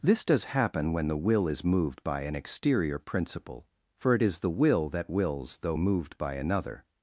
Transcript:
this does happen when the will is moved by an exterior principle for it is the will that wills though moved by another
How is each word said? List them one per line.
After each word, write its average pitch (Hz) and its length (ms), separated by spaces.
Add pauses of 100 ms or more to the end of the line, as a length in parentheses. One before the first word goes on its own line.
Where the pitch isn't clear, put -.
this 208 220
does 143 200
happen 82 480
when 80 140
the 78 100
will 98 300
is 76 160
moved 85 400
by 71 180
an 73 140
exterior 80 640
principle - 680 (320)
for 127 160
it 110 60
is 101 180
the 95 100
will 90 400
that 85 200
wills 78 520
though 82 160
moved 87 420
by 71 180
another 69 500 (180)